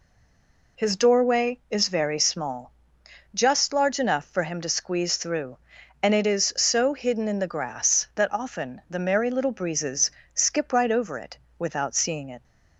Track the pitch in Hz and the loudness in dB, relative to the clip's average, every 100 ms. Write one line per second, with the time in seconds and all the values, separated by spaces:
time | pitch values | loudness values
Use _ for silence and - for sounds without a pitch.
0 | _ _ _ _ _ _ _ - 214 196 | _ _ _ _ _ _ _ -4 -2 4
1 | 240 247 247 240 240 247 _ 208 196 180 | 6 6 4 2 0 -4 _ -2 0 0
2 | 151 151 - 175 147 123 123 _ _ _ | 0 0 -2 -2 -6 -6 -12 _ _ _
3 | - - _ - 247 277 - 285 277 262 | -20 -20 _ 0 2 2 0 2 2 2
4 | 240 147 - 185 160 170 165 - - 180 | 0 0 0 -4 -2 -4 -4 -6 -2 -2
5 | 175 - 170 165 131 127 _ - - _ | -2 -4 -2 -4 -4 -12 _ -20 -20 _
6 | 202 214 208 196 - - - 233 254 285 | 2 4 2 2 0 0 0 2 2 0
7 | 247 226 214 202 180 156 123 113 - - | -2 0 -2 -2 -2 -2 -6 -2 0 0
8 | - - 208 214 254 - 131 131 _ 180 | -2 -2 0 0 -6 -6 -8 -8 _ -4
9 | 180 202 240 254 262 220 175 156 147 139 | 2 2 2 0 -2 -2 -4 -2 -4 -2
10 | - - - - - 302 294 247 240 226 | -2 -4 -8 -2 0 0 0 0 2 0
11 | 202 131 - - _ _ 165 147 139 - | -2 -8 -12 -18 _ _ -4 -2 -2 -2
12 | - 156 135 123 _ _ _ | -2 -4 -8 -14 _ _ _